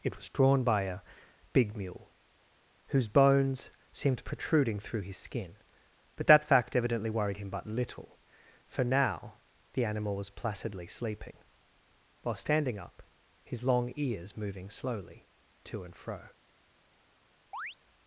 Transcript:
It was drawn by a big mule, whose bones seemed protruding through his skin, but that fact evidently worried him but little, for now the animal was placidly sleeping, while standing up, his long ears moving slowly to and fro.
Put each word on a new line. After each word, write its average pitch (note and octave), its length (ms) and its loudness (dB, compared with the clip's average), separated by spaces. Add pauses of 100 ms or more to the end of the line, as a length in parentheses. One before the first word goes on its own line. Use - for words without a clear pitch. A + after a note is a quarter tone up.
It - 140 -4
was - 140 -12
drawn C3+ 340 4
by A2 200 2
a F#2 180 -4 (520)
big G#2+ 240 4
mule, F#2 360 -8 (760)
whose B2 200 2
bones C3+ 640 4 (180)
seemed - 320 0
protruding A#2 560 0
through G#2 220 -4
his F#2+ 160 -8
skin, F#2 400 -8 (580)
but - 120 -2
that D3+ 180 8
fact B2+ 320 4
evidently A2+ 340 0
worried G#2 280 -2
him G2 120 -8
but G2 160 -6
little, - 500 -6 (500)
for - 180 -2
now A#2+ 500 0 (380)
the B2 120 0
animal G#2+ 300 -2
was G2+ 140 -6
placidly G2 580 -6
sleeping, - 500 -6 (840)
while A#2 140 -2
standing C#3+ 420 0
up, - 240 -14 (400)
his A#2 220 -8
long B2 320 2
ears G#2+ 400 -4
moving G2 320 -6
slowly A2+ 580 -8 (380)
to G2+ 180 -8
and F2+ 140 -14
fro. F#2+ 320 -10 (1800)